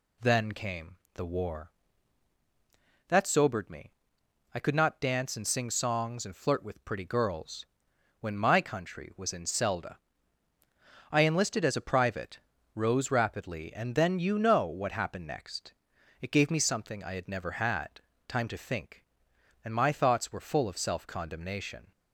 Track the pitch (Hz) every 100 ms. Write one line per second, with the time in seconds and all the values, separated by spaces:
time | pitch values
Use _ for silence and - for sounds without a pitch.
0 | _ _ 120 117 110 - 101 87 82 92
1 | _ - 87 90 90 78 76 _ _ _
2 | _ _ _ _ _ _ _ _ _ _
3 | _ 180 - 156 147 113 98 73 - _
4 | _ _ _ _ _ - - 147 156 -
5 | 131 127 131 - 104 - 120 - 123 117
6 | 113 120 101 90 - 139 104 - - 101
7 | 90 120 110 82 - - - _ _ _
8 | _ _ 110 101 113 180 - 101 87 -
9 | - - 95 87 85 - 113 90 - -
10 | _ _ _ _ _ _ _ _ _ -
11 | - 151 156 160 202 220 151 123 - 131
12 | 123 110 60 - _ _ _ 110 110 127
13 | 135 127 107 104 92 82 82 - 120 120
14 | 170 185 175 208 220 196 90 87 98 98
15 | 98 92 78 53 - - - _ _ _
16 | _ _ 127 147 143 160 - 120 - 104
17 | 92 92 90 95 87 - 113 95 71 -
18 | _ _ - 120 113 92 - 117 71 -
19 | _ _ _ _ _ _ 113 113 135 139
20 | 135 120 - 104 - 156 110 - - 85
21 | - 95 82 80 87 98 - 58 - _
22 | _